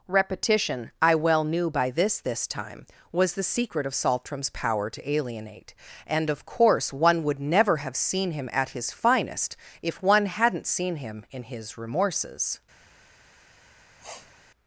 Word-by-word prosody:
Repetition, 190 - +1
I 165 +1 +7
well 160 0 +3
knew 165 +2 -1
by 135 -5 0
this 180 - +1
this - - -3
time, - - -8 0.3
was 180 0 +2
the 195 0 -4
secret 190 - -1
of 135 0 -4
Saltram's 135 +2 -1
power 105 -2 -2
to 130 - -11
alienate, 120 -8 -5 0.3
and 155 0 0
of 150 - -3
course 230 - +3
one 165 +4 +4
would 145 -2 -1
never 170 +6 +4
have 130 -3 -6
seen 190 -1 0
him 140 -5 -6
at 135 0 +1
his 125 -3 -4
finest 245 +3 +1 0.2
if 165 0 -5
one 205 +2 +5
hadn't 225 +6 +1
seen 180 -2 -1
him 110 -6 -10
in 130 -2 -10
his 115 -2 -10
remorses. 155 - -2
155 Hz, 145 wpm, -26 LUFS, 130-185 Hz, 0.3 s, I